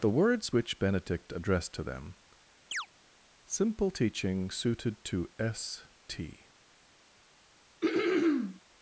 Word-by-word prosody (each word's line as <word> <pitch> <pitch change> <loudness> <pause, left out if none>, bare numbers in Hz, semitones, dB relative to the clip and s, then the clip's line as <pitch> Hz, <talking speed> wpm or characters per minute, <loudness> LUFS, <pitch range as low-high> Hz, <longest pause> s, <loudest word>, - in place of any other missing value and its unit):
The 110 - +6
words 210 - +4
which 120 -1 +2
Benedict 90 -3 0
addressed 90 -2 0
to - - -5
them, 65 +1 -9 1.3
simple 205 -1 +2
teaching 95 - 0
suited 115 -1 -1
to 90 -4 -2
S 115 - -3 0.2
T. - - -9
110 Hz, 90 wpm, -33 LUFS, 95-135 Hz, 1.3 s, The